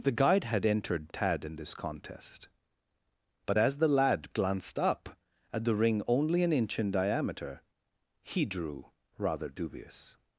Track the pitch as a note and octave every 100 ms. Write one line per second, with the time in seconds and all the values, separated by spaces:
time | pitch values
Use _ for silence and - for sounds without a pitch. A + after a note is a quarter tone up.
0 | C#3 A#2 C3+ F#3+ - A2 G#2 G#2+ - E2+
1 | D#2 - G2 E2 D#2 D#2 F2 - D#2+ D#2
2 | - - - - - _ _ _ _ _
3 | _ _ _ _ - G2+ A#2+ C#3+ D#3 C#3
4 | C3+ F2+ - - F#2+ G2 - - F3 -
5 | - - _ _ _ A2+ A2+ G#2+ A2+ G#2+
6 | A2 B2 D#3 F3 F3 D3 A2 - G#2 F#2+
7 | G2 B2 B2+ - C#2 C2+ _ _ _ _
8 | _ _ - F#3+ B2 F#2+ D#2+ C#2 - _
9 | _ - G2+ D#2 D2+ C#2 E2 D2 - -
10 | - - _